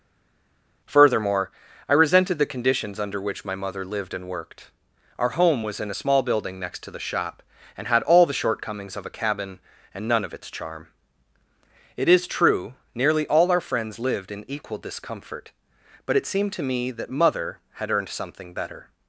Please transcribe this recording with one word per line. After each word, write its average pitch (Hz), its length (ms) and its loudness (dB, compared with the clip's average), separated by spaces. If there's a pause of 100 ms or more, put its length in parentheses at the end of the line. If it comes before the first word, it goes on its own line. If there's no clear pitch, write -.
(840)
Furthermore, 107 640 6 (380)
I 139 60 4
resented 160 440 4
the 143 80 2
conditions 120 540 -2
under 101 200 -4
which 101 260 -4
my 95 100 -4
mother 95 300 -4
lived 95 280 -4
and 92 140 -8
worked. - 420 -10 (480)
Our 123 120 0
home 156 340 2
was 107 180 -4
in 104 100 -4
a 95 60 -6
small 139 280 2
building 98 380 -2
next 90 240 -8
to 92 80 -12
the 87 80 -12
shop, 87 420 -4 (340)
and 107 120 -10
had 120 160 2
all 175 220 8
the 139 80 -6
shortcomings 104 640 -2
of 95 100 -8
a - 100 -10
cabin 101 440 -4 (340)
and 104 140 -4
none 113 160 2
of 82 100 -8
its - 160 -14
charm. 80 380 -10 (1080)
It 131 120 0
is 175 200 4
true 110 460 2 (200)
nearly 151 340 0
all 175 240 4
our 180 80 2
friends 110 400 -4
lived 110 320 -2
in 101 160 -8
equal 131 300 -8
discomfort, - 760 -10 (540)
but 131 100 0
it 135 100 2
seemed 196 280 -2
to - 80 -6
me 127 300 -2
that 113 180 -10
mother 123 500 0 (140)
had 107 160 -6
earned 101 200 0
something 90 440 -10
better. 85 360 -8 (200)